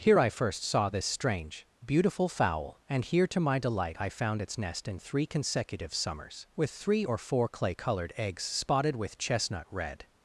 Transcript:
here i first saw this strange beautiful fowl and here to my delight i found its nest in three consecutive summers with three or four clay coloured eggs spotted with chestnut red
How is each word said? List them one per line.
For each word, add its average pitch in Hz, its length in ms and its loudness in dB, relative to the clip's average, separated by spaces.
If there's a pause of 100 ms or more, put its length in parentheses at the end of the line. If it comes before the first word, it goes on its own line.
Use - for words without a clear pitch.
here 214 180 8
i 123 120 6
first - 340 -2
saw 110 240 2
this 98 180 -2
strange 87 640 -2 (180)
beautiful 180 440 2
fowl 80 580 0
and 131 160 0
here 180 240 4
to - 120 -2
my 135 200 2
delight 98 400 -2
i 98 100 -2
found 107 340 -2
its - 120 -6
nest - 320 -6
in 95 120 -6
three 143 260 -2
consecutive 123 680 -4
summers - 540 -6 (100)
with 160 140 0
three 214 340 0
or 120 140 0
four 120 320 0
clay 95 260 -2
coloured 90 440 -2
eggs 101 260 -4
spotted 143 520 0
with 107 220 -6
chestnut 107 540 -2
red 80 320 -6 (200)